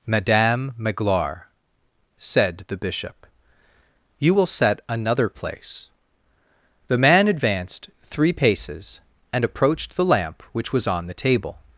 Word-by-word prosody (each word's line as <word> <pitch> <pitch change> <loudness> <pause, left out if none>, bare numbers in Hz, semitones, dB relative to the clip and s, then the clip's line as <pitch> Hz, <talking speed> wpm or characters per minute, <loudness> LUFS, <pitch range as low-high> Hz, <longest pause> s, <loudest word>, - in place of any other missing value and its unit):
"Madame 115 +4 +2
Magloire," 105 -4 -2 0.7
said - - 0
the - - -6
Bishop, - - -7 0.9
"you 165 +5 +4
will 190 0 +4
set 105 -10 +1
another 115 +1 0
place." - - -10 1.0
The 125 - +1
man 175 +10 +7
advanced 105 - -2 0.2
three 155 +3 +2
paces, 125 - -1 0.3
and 125 -1 -1
approached 135 +6 -1
the 180 - +1
lamp 90 - 0
which 115 0 -6
was 130 -3 +2
on 85 -2 -2
the 90 - -10
table. 115 - -1
115 Hz, 120 wpm, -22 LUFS, 105-140 Hz, 1.0 s, man